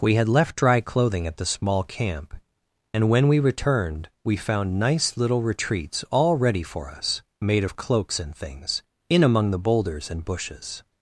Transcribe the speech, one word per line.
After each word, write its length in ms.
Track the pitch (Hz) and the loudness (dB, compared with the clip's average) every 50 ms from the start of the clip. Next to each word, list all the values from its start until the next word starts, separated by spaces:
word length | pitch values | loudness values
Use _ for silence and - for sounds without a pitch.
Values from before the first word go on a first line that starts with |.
We 140 | 104 110 107 | 4 4 4
had 120 | 113 113 | 4 4
left 280 | 110 117 143 165 - - | 4 4 4 2 2 0
dry 260 | - 139 127 123 120 | 0 2 4 4 2
clothing 460 | - - - 127 123 120 98 90 85 | 0 -2 0 0 0 2 0 -2 -4
at 100 | 82 82 | -6 -6
the 80 | - 90 | -6 -6
small 380 | - - - 101 101 98 95 92 | -6 -4 -2 0 0 0 0 -2
camp, 500 | - - - 120 101 82 76 82 - - - _ _ _ _ _ _ _ _ _ _ | -4 -6 -4 -4 -4 -4 -6 -10 -12 -16 -16 _ _ _ _ _ _ _ _ _ _
and 160 | - 110 110 | -2 0 2
when 200 | 110 113 123 139 | 4 4 4 6
we 100 | 143 147 | 4 4
returned 720 | 147 139 135 123 - - 143 135 117 92 82 78 78 80 - _ _ _ | 4 2 2 0 0 0 0 0 0 0 -2 -6 -8 -10 -12 _ _ _
we 100 | 110 107 | -2 -2
found 440 | 98 - - 110 101 101 92 92 95 | -2 -2 -2 -2 0 0 0 0 0
nice 360 | 107 127 156 160 - - - | 2 2 0 0 -2 -4 -2
little 280 | 120 120 117 123 120 113 | -2 0 0 0 0 0
retreats 600 | 113 104 - - - 113 90 76 73 - - - _ | -2 -2 -4 -4 -4 -2 -4 -4 -6 -8 -10 -6 _
all 280 | - 131 156 170 170 | 0 2 2 2 2
ready 260 | 135 127 123 104 90 | 2 2 2 0 0
for 280 | 82 - - 87 69 71 | -4 -6 -8 -10 -10 -10
us, 320 | 73 - - - - - _ _ _ _ | -12 -8 -6 -6 -6 -6 _ _ _ _
made 240 | 104 101 104 107 98 | 0 2 2 2 2
of 120 | 92 - | 0 -4
cloaks 440 | - - - 127 113 92 - - - | -8 -2 0 0 0 2 -2 -6 -8
and 160 | 85 76 76 | -6 -10 -10
things, 480 | - - 73 69 69 80 - - - _ _ _ _ _ _ | -12 -12 -12 -12 -10 -8 -6 -6 -6 _ _ _ _ _ _
in 140 | 170 175 160 | 4 6 6
among 260 | 131 117 110 107 101 | 6 6 4 4 2
the 80 | 95 90 | 0 0
boulders 540 | 92 110 117 113 101 92 78 76 - - | 2 2 2 2 2 -2 -4 -6 -8 -8
and 120 | 82 85 82 | -8 -6 -4
bushes. 600 | - 90 85 - - 76 - - - - - _ _ _ _ | -4 -6 -6 -6 -12 -12 -14 -14 -14 -14 -16 _ _ _ _